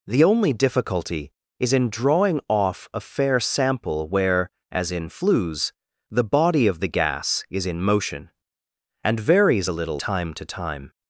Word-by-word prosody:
The 125 +9 +5
only 205 -1 +5
difficulty 100 - -1 0.3
is 125 +1 +1
in 125 -3 +3
drawing 150 - +2
off 100 -3 0
a - - -5
fair 135 -2 0
sample 120 - -1
where, 90 0 +1 0.2
as 90 -1 -2
in 85 -2 -5
flues, 90 - 0 0.4
the 120 +3 +1
body 145 - +3
of 95 -6 +1
the 95 - -1
gas 85 - 0
is 95 0 -3
in 85 0 -4
motion, 100 -8 -1 0.7
and 110 +1 +1
varies 115 - +4
a 90 - -2
little 80 -3 -4
time 85 +2 -3
to - - -10
time. 75 -5 -8
105 Hz, 155 wpm, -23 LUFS, 85-135 Hz, 0.7 s, The